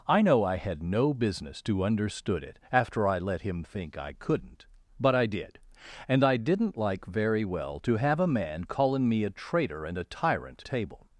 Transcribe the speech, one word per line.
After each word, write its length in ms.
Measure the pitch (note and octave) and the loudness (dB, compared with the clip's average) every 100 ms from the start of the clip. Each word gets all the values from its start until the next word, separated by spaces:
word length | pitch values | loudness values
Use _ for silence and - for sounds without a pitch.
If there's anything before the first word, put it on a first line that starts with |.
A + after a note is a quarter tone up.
| - | 2
I 140 | F#3 | 4
know 220 | G3+ B2+ | 6 6
I 140 | F#2+ F#2 | 4 0
had 240 | G2+ D#2 | -2 -4
no 320 | E2+ G#2 D3 | -2 2 2
business 480 | C3+ A2+ F#2 D2 - | 2 0 0 -8 -8
to 200 | - G2 | -2 0
understood 600 | F#2+ A2 G#2 - - F2 | 2 2 -2 -4 -2 -2
it, 160 | C2+ - - | -4 -16 0
after 360 | B2+ A#2+ - G2+ | 0 2 0 2
I 120 | F#2 | 2
let 220 | F#2 F2 | -2 -4
him 220 | G2+ F2 | -4 -6
think 340 | D#2+ G#2 E2 D#2 | -6 -8 -8 -8
I 160 | C#2+ | -10
couldn't 520 | - - D#3+ - - - - _ - | -8 -4 -4 -4 -20 -20 -20 _ 0
but 160 | C3 | 2
I 100 | B2+ | 4
did, 320 | A#2 G2+ - - - - - - - | 0 -2 -8 -14 -20 -20 -20 -16 0
and 160 | C3 | 4
I 140 | C3+ B2+ | 4 4
didn't 400 | A2+ G3 A3+ A#2 | 2 0 0 0
like 280 | G#2 F#2+ | -2 -2
very 380 | - A2 G#2+ A2 | -4 -2 2 0
well 360 | G#2 F2 C#2 D2 | 0 -2 -4 -4
to 160 | - A2 | 0 2
have 220 | C#3+ D3+ | 2 2
a 80 | F3+ | 2
man 380 | A#2+ E2 D#2+ | 0 -2 -6
callin' 440 | F#2 - C3+ C3+ B2 | -6 0 2 2 2
me 140 | A2 | 2
a 80 | G#2 | 0
traitor 540 | - - E3+ B2 D#2 | -4 -2 -2 -2 -4
and 120 | D#2 F2+ | -6 -6
a 60 | |
tyrant 640 | F2 - E3 A2 C2 B1+ | -6 -2 0 0 -4 -16
table. 480 | - B2+ G#2 - - | -6 -4 -4 -10 -20